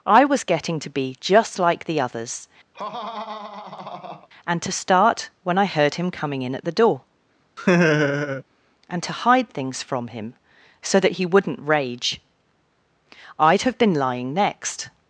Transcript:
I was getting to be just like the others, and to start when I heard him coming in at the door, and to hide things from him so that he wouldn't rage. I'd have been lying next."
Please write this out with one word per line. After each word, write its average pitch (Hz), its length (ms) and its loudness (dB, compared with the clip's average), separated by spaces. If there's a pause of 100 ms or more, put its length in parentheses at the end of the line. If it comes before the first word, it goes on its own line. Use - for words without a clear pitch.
I 220 200 8
was 277 180 0
getting 165 360 -2
to 156 100 -10
be 131 300 -4
just 202 400 2
like 170 260 0
the 156 140 -2
others, 120 480 -6 (2000)
and 170 160 -6
to 190 100 -8
start - 580 2 (140)
when 180 140 0
I 202 80 4
heard 151 300 2
him 180 140 -2
coming 143 320 -6
in 127 140 -6
at - 80 -12
the 170 80 -4
door, 185 300 2 (1900)
and 175 140 -6
to - 100 -8
hide 247 380 2
things 131 340 -6
from 120 260 -4
him 117 260 -10 (460)
so 196 200 2
that 185 120 2
he 180 140 -2
wouldn't 175 340 2
rage. 143 600 -2 (1160)
I'd 160 240 4
have 254 160 -2
been 214 160 4
lying 127 380 -2
next." - 580 -4 (180)